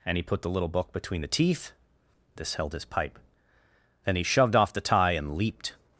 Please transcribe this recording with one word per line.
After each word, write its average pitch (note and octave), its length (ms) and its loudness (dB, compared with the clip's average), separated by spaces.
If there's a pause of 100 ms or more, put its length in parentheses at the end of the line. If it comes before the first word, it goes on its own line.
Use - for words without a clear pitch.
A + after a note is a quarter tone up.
And F2 120 0
he F2 60 0
put - 180 -2
the F2 80 -4
little F2+ 180 0
book F2 240 -2
between F2+ 300 -6
the D2 80 -4
teeth - 460 0 (640)
this - 180 -8
held D#2 180 -4
his E2 120 -8
pipe. - 340 -4 (840)
Then F#2+ 120 0
he F2 60 0
shoved B2 320 2
off G#2+ 180 6
the - 80 -4
tie F#2 320 4
and D2 220 -2
leaped. G#2 400 -4 (260)